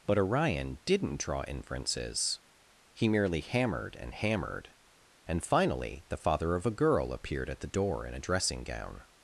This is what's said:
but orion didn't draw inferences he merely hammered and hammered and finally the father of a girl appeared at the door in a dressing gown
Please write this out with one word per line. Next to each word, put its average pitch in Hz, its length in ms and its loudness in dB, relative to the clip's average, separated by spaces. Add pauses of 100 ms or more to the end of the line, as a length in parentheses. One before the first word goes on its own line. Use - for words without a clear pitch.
but 104 120 4
orion 98 680 2
didn't - 340 0
draw 69 280 -2
inferences - 920 -4 (540)
he - 140 2
merely 101 340 4
hammered 107 540 -2
and 62 180 -10
hammered 101 560 -2 (560)
and 82 180 0
finally 71 680 0
the - 80 -4
father 82 380 2
of 90 100 -2
a 120 60 2
girl 104 420 2
appeared 65 360 -4
at 67 120 -8
the - 60 -8
door 87 380 0
in 60 80 -8
a 64 60 -6
dressing 69 440 0
gown 53 400 -10 (220)